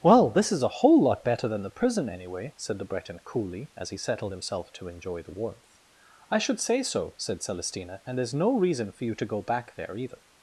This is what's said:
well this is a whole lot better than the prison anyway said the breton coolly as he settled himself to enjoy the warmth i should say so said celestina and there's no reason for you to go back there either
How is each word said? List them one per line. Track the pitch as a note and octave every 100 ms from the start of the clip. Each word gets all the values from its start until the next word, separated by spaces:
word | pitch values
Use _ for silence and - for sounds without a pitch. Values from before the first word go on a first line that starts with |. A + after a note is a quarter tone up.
well | E3+ A#3+ C#3+
this | F3 G#3+
is | E3+
a | A#2
whole | - C4+ E4
lot | C#3 G#2
better | B2 A#2 A#2
than | G#2+
the | G2
prison | - B3 A3 B2+
anyway | F2+ F2+ F2+ B2+ -
said | - G2+
the |
breton | F#2+ F#2+ - F2
coolly | - B2+ G2 F2+ C#3+ -
as | F#2
he | F#2+
settled | - A2+ G#2
himself | F#2+ - F#2+ E2+
to | - F2
enjoy | F2 F#2 E2+
the | D#2
warmth | F2+ A2 - _ _ _ _ - - -
i | G#3+
should | - A3+
say | - B3+
so | C4 G2+ E2 -
said | - F#2
celestina | - F2+ - - G#2 F#2+
and | - B2+
there's | A#2+
no | C#3 G3+
reason | C4 F3+ C3+ G#2
for | -
you | A#2+
to | A2
go | A2 G#2+
back | F#2 A#2+ A#2+
there | - E2 G2+
either | B2+ - _ _